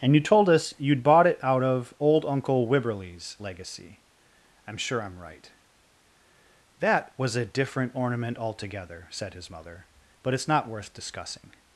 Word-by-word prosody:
And 135 Hz, +3 st, +5 dB
you 150 Hz, -, +7 dB
told 205 Hz, +5 st, +5 dB
us 160 Hz, -1 st, +4 dB
you'd 140 Hz, -3 st, +1 dB
bought 160 Hz, +4 st, +8 dB
it -, -, +1 dB
out 130 Hz, 0 st, +2 dB
of 130 Hz, -1 st, -1 dB
old 150 Hz, +1 st, +3 dB
Uncle 135 Hz, -3 st, 0 dB
Wibberley's 100 Hz, -10 st, -3 dB
legacy. 95 Hz, -3 st, -14 dB, 0.7 s
I'm -, -, -12 dB
sure 115 Hz, -, -3 dB
I'm 90 Hz, -3 st, -14 dB
right!" 85 Hz, -3 st, -20 dB, 1.3 s
"That -, -, +1 dB
was 130 Hz, -2 st, -3 dB
a 120 Hz, -1 st, -1 dB
different 135 Hz, -1 st, -3 dB
ornament 120 Hz, -1 st, -4 dB
altogether," 100 Hz, -6 st, -10 dB
said 100 Hz, -4 st, -9 dB
his 90 Hz, -1 st, -16 dB
mother; 85 Hz, +3 st, -19 dB, 0.3 s
"but 130 Hz, 0 st, -2 dB
it's 135 Hz, 0 st, -4 dB
not 150 Hz, -6 st, +1 dB
worth 105 Hz, -3 st, -12 dB
discussing." -, -, -12 dB
125 Hz, 160 wpm, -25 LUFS, 100-140 Hz, 1.3 s, bought